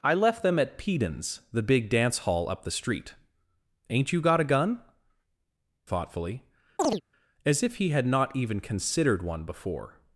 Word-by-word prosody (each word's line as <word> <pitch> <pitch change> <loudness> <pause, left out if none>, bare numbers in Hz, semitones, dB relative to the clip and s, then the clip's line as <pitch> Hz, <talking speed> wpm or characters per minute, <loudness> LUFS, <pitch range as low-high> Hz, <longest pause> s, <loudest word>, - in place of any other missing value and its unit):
"I - - +5
left 225 +5 +3
them 180 -4 +3
at - - +1
Peden's, 155 - -3
the 115 0 -1
big 120 -2 +3
dance 120 0 +3
hall 85 -6 -1
up - - -6
the - - -6
street. - - -3 0.7
Ain't 135 +4 +1
you 175 -1 +2
got 165 0 +5
a 165 - +3
gun?" 160 - +2 1.0
"Thoughtfully, 95 +10 -5 1.0
as 145 0 +4
if 245 0 0
he 195 -3 +1
had 140 -5 +2
not 135 +2 +2
even 115 -6 -2
considered 100 - +1
one 85 -2 -6
before. - - -9
135 Hz, 160 wpm, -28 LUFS, 105-165 Hz, 1.0 s, I